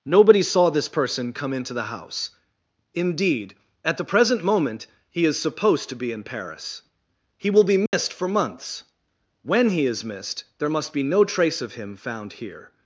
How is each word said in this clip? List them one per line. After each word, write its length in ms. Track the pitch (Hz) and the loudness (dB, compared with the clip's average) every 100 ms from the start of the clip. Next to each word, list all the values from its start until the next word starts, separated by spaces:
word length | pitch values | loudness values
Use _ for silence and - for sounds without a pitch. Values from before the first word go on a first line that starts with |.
Nobody 360 | - 185 208 208 | 6 8 10 8
saw 280 | 170 185 175 | 6 4 4
this 200 | 151 - | 2 -2
person 440 | - 127 - 120 | -2 -2 -2 -6
come 200 | 120 139 | -6 -6
into 200 | 131 123 | -6 -6
the 100 | 120 | -8
house. 480 | 107 107 78 - - _ _ _ _ _ _ | -8 -10 -10 -10 -10 _ _ _ _ _ _
Indeed, 600 | 165 180 151 190 127 95 - _ _ | -4 -2 0 0 -2 -6 -18 _ _
at 120 | 156 165 | -6 -4
the 60 | |
present 400 | 170 202 226 247 | 0 2 4 2
moment 440 | 175 208 135 107 - _ _ | 0 0 0 -4 -14 _ _
he 140 | 175 | -2
is 140 | 165 147 | 0 0
supposed 500 | 156 147 208 156 - | -4 0 0 0 -2
to 60 | |
be 160 | 120 120 | -8 -8
in 120 | 110 | -8
Paris. 580 | 104 120 90 80 - - _ _ _ _ _ _ | -10 -10 -10 -12 -14 -16 _ _ _ _ _ _
He 120 | 196 | 2
will 140 | 208 | 4
be 140 | 196 190 | 4 2
missed 340 | 208 175 - | 0 -2 -6
for 160 | - 180 | -6 -4
months. 560 | 208 131 82 - - _ _ _ _ _ _ | -2 -2 -6 -16 -16 _ _ _ _ _ _
When 260 | 120 208 240 | -2 0 2
he 160 | 175 | 2
is 180 | 131 110 | 0 -2
missed, 400 | 113 98 107 - - _ | -8 -10 -12 -14 -16 _
there 100 | 147 | -4
must 240 | 156 147 | -4 -4
be 100 | 143 | -4
no 200 | 135 190 | 0 2
trace 380 | 202 - 170 - | 2 2 0 -2
of 120 | 117 | -10
him 220 | 120 101 | -10 -12
found 380 | 98 127 113 104 | -10 -10 -10 -12
here. 380 | - 107 82 - _ | -12 -14 -14 -20 _